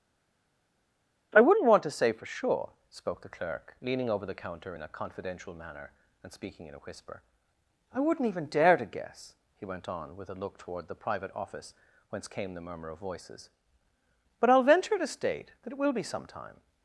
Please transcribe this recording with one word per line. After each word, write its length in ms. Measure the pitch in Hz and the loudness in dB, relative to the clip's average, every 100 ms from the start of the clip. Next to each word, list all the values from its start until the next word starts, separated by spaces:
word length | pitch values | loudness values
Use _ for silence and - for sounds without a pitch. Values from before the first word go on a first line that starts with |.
| _ _ _ _ _ _ _ _ _ _ _ _ _ | _ _ _ _ _ _ _ _ _ _ _ _ _
"I 60 | 208 | 8
wouldn't 260 | 254 427 269 | 10 8 8
want 140 | 196 | 6
to 100 | 151 | 4
say 200 | - 117 | 2 2
for 160 | 110 - | 2 -8
sure," 460 | - 254 151 - _ _ | -4 0 0 -2 _ _
spoke 320 | - - 85 | -8 -8 -8
the 120 | - | -12
clerk, 400 | - 85 69 - - | -8 -6 -6 -10 -10
leaning 260 | 127 131 123 | -4 -2 -2
over 160 | 104 | -2
the 120 | 95 | -4
counter 400 | 92 95 85 95 | -8 -10 -10 -10
in 80 | 82 | -10
a 80 | 80 | -12
confidential 640 | - 98 98 92 90 - | -10 -10 -8 -10 -10 -12
manner 400 | 85 82 73 69 _ _ _ | -14 -14 -14 -16 _ _ _
and 100 | 95 | -20
speaking 340 | - 101 - 80 | -14 -14 -14 -18
in 60 | |
a 100 | 71 | -16
whisper. 400 | - 82 - - _ _ _ _ _ _ _ | -16 -16 -16 -18 _ _ _ _ _ _ _
"I 80 | 247 | -2
wouldn't 260 | 302 330 240 | 0 0 -2
even 200 | 180 147 | -2 -2
dare 280 | 151 165 | 4 6
to 100 | 165 | 6
guess," 500 | 101 - - - - _ _ | 2 -8 -10 -14 -20 _ _
he 80 | _ | _
went 240 | 98 90 95 | -10 -10 -8
on 300 | 90 73 92 | -8 -10 -14
with 120 | 95 | -14
a 60 | |
look 220 | 92 98 - | -10 -10 -10
toward 320 | - 87 82 | -10 -10 -10
the 140 | 92 | -8
private 300 | - 101 95 | -4 -4 -6
office 400 | 110 98 76 - _ _ _ _ | -8 -8 -10 -16 _ _ _ _
whence 180 | 104 - | -12 -10
came 260 | - 98 | -10 -8
the 60 | 87 | -8
murmur 300 | 87 85 80 | -10 -12 -12
of 100 | 80 | -10
voices, 500 | 95 85 - 53 - _ _ _ _ _ _ _ _ _ | -10 -10 -14 -20 -20 _ _ _ _ _ _ _ _ _
"but 80 | 233 | 6
I'll 140 | 262 | 6
venture 340 | 254 339 - 403 | 8 4 4 -2
to 100 | 320 | -2
state 460 | - 107 78 - _ | -2 -4 -4 -8 _
that 100 | - | -14
it 80 | 269 | -2
will 140 | 285 | -2
be 100 | 240 | -2
some 220 | 147 87 | -6 -8
time. 380 | 67 - 55 - _ _ | -10 -14 -14 -18 _ _